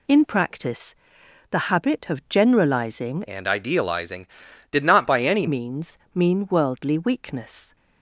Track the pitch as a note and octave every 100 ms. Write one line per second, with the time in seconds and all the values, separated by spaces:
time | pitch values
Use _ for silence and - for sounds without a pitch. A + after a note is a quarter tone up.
0 | - C#4+ D4+ G3+ F3 - B2 A#2+ - -
1 | _ _ - _ _ D#3+ - F3+ C#4 D4+
2 | - C#3+ _ G3 A3 A#3+ D#3 B2+ A2+ A2
3 | A#2+ D3 - G2 F#2+ G#2 G#2+ E3+ F#2 E2+
4 | E2+ F#2 F#2 - - - _ C#3+ D3 G3
5 | - C3 C3 G#3 D#3 C3+ A#2+ C3+ E3 -
6 | _ F#3 F3 F#3+ G3 F3 C#3 B2+ C#3 D#3
7 | G3+ B3+ - B2+ - - - _ _ _